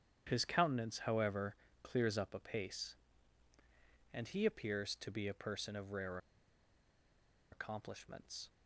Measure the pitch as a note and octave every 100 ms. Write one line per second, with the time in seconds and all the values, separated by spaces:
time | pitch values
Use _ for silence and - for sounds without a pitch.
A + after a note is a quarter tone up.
0 | _ _ - B2 - - E3+ B2 A2+ -
1 | - A2+ G#2+ G2 G2+ - - - - B2+
2 | A#2 G#2 G2 G2 - A2+ F#2 - - -
3 | _ - - _ - - - - - -
4 | - B2 A#2 F#3+ G#3+ - A2 G#2 G2+ -
5 | - G#2 G2+ G2 A#2 G2 - G#2 G2 G2+
6 | F#2+ F#2 - _ _ _ _ _ _ _
7 | _ _ _ _ _ - - G#2+ - G#2
8 | - - - - - _